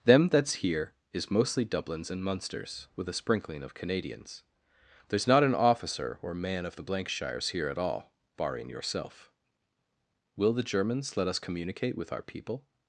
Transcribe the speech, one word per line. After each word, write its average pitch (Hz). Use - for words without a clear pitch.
Them 143
that's 147
here 80
is 90
mostly 113
Dublins 80
and 92
Munsters, -
with 90
a 90
sprinkling 87
of 65
Canadians. 85
There's 104
not 139
an 135
officer 80
or 87
man 90
of 87
the 80
Blankshires 90
here 80
at 71
all, 85
barring 67
yourself." -
"Will 104
the 123
Germans 117
let 92
us 90
communicate 90
with -
our -
people?" -